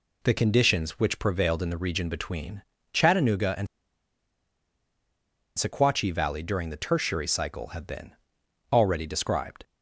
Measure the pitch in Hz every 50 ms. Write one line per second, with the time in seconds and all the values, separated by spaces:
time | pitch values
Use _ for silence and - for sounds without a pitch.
0 | _ _ _ _ _ 127 113 - 117 110 104 123 120 - - 87 80 78 - -
1 | 113 101 - - - 107 90 90 90 82 82 80 90 85 85 82 92 92 82 87
2 | 87 85 82 80 - - 92 80 73 85 104 101 _ _ _ _ _ _ - -
3 | - 160 190 196 147 117 104 95 104 95 92 - 101 - _ _ _ _ _ _
4 | _ _ _ _ _ _ _ _ _ _ _ _ _ _ _ _ _ _ _ _
5 | _ _ _ _ _ _ _ _ _ _ _ - - 104 - - 143 139 135 -
6 | - 95 82 87 78 73 73 78 82 85 101 90 85 82 76 - - - 170 160
7 | - - - 82 76 73 - - 78 76 - 69 58 - - 87 82 - 71 -
8 | - - - _ _ _ _ _ _ _ _ _ _ _ - 120 107 95 87 80
9 | 80 76 78 - - - 98 73 67 - - - - _ _ _